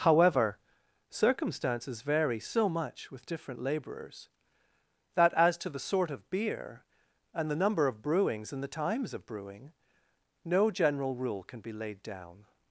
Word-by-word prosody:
However, 160 - +6 0.5
circumstances 120 -1 0
vary 145 -3 +1
so 225 - +1
much 165 -3 -5
with 130 -2 -15
different 145 -7 -7
labourers, 140 +2 -6 0.8
that 170 -1 +7
as 170 +1 +6
to 180 +2 -5
the 140 - -7
sort 185 +5 0
of 140 - -9
beer, 210 +4 -3 0.5
and 155 -2 -2
the - - 0
number 185 -2 +3
of 120 -6 -2
brewings, 150 - +1
and 135 -1 -5
the - - -3
times 215 - -3
of - - -9
brewing, 105 +6 -11 0.7
no 190 +5 +4
general 140 -7 +1
rule 125 -6 -4
can 120 - -13
be 115 +1 -10
laid 105 -2 -8
down. 95 -1 -12
145 Hz, 150 wpm, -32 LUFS, 115-170 Hz, 0.8 s, that